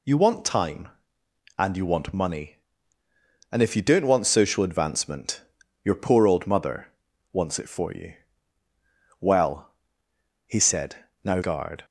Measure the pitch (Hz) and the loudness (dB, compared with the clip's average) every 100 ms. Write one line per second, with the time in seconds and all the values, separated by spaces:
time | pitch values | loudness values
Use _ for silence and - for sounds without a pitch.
0 | - 147 208 226 - 113 82 73 87 _ | 0 4 4 2 -2 0 -2 -6 -16 _
1 | _ _ _ _ _ - 95 92 92 85 | _ _ _ _ _ -4 -2 -2 0 -2
2 | 71 95 92 78 76 _ _ _ _ _ | -2 -4 -4 -4 -12 _ _ _ _ _
3 | _ _ _ _ _ 113 113 110 95 175 | _ _ _ _ _ 0 0 2 2 2
4 | 139 131 101 113 104 - 92 85 78 - | 4 2 4 2 2 2 -2 -2 -2 -4
5 | - 71 - - _ _ _ _ 101 92 | -6 -8 -10 -12 _ _ _ _ -4 -2
6 | - 117 104 90 95 98 69 60 - _ | 4 4 6 4 2 -2 -2 -8 -14 _
7 | _ _ _ 92 80 - - - 85 - | _ _ _ -6 -4 -6 -10 -8 -8 -8
8 | 82 - _ _ _ _ _ _ _ _ | -16 -20 _ _ _ _ _ _ _ _
9 | _ _ 92 95 80 71 - _ _ _ | _ _ 2 4 2 -2 -16 _ _ _
10 | _ _ _ _ _ 110 - 85 71 - | _ _ _ _ _ 0 0 0 -6 -14
11 | _ _ 98 92 90 76 78 82 - | _ _ -4 -2 -2 -4 -8 -12 -18